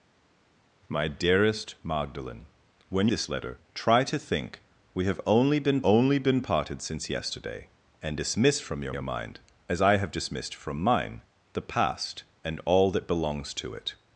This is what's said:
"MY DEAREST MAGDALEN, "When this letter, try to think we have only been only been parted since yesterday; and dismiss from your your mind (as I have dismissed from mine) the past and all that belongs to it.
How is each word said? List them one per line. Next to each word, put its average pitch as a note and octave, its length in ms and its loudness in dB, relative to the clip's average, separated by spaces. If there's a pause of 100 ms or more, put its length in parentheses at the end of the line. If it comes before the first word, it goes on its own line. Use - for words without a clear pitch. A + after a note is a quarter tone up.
(880)
"MY D#2 180 0
DEAREST F#2+ 720 2
MAGDALEN, C#2 640 -6 (440)
"When F#2+ 180 4
this A2 200 0
letter, B1+ 300 -6 (160)
try A#2 300 4
to C#3+ 140 -4
think C#2+ 420 -4 (340)
we F#2 120 0
have F#2+ 200 0
only C3 320 6
been C#3 260 0
only B2 340 6
been C3 240 2
parted D2 420 -2
since - 280 -8
yesterday; A1+ 580 -8 (340)
and D2+ 160 -4
dismiss C3+ 420 2
from C#2+ 220 -8
your C2 120 -6
your C2 120 -6
mind A#1 380 -8 (300)
(as F2 100 -2
I G2 180 6
have F#2+ 140 -2
dismissed - 460 -8
from D2 240 -8
mine) D2 400 0 (320)
the - 80 -4
past - 640 -4 (220)
and E2 180 -6
all F#2 280 4
that F2 160 -4
belongs D2+ 480 -2
to A1+ 180 -8
it. - 220 -12 (200)